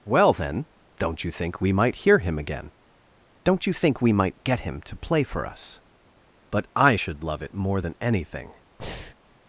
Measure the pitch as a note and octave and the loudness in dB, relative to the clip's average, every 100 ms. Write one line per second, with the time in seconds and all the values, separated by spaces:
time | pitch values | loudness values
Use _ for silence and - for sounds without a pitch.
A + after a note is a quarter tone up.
0 | G3+ C#3 G3 G2+ D2 E2 D#3 _ _ _ | 2 4 6 4 -2 -4 -6 _ _ _
1 | E2 D#2+ E2+ - E2+ - F#2+ G2 A#2+ - | -4 -2 -6 -4 -6 0 2 4 2 2
2 | G3+ G3+ E2+ D#2 D2 C#3+ F2 _ _ _ | 4 4 4 -4 -6 -10 -12 _ _ _
3 | _ _ _ _ - F#3 - F3 D#3+ A#2+ | _ _ _ _ 0 0 -2 0 0 4
4 | A#2 G2+ F#2+ - - B2 - C#2+ - - | 4 4 2 -2 -4 -2 -4 -10 -12 -14
5 | - D#3+ C3+ - - - - - _ _ | -2 0 0 -4 -8 -12 -16 -18 _ _
6 | _ _ _ _ _ G#2 - - C#3 G#2+ | _ _ _ _ _ -4 -2 4 4 4
7 | - D2 D#2+ D2+ D2+ G2 F#2+ F#2+ E2+ - | -2 -6 -6 -6 -8 -4 -2 -2 -4 -4
8 | A#2+ G#2+ D#2 - - - _ _ - - | -2 -2 -2 -10 -12 -20 _ _ -14 -12
9 | - - _ _ | -16 -20 _ _